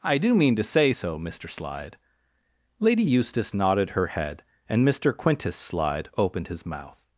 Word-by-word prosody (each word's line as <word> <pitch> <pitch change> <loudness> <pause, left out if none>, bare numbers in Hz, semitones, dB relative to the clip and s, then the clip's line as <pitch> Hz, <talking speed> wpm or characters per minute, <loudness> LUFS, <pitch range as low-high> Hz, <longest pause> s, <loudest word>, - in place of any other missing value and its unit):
"I 140 - +2
do 230 - +3
mean 145 - +5
to 110 - 0
say 140 +4 +4
so, 85 -9 -3
Mister 85 0 -9
Slide." - - -9 0.8
Lady 225 +1 +4
Eustace 120 - +1
nodded 95 -1 +2
her 90 -1 0
head, 75 -3 -6 0.2
and 120 +4 +3
Mister 140 +1 +3
Quintus 155 +3 -1
Slide - - -3
opened - - -1
his - - -9
mouth. - - -11
125 Hz, 165 wpm, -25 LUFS, 95-150 Hz, 0.8 s, mean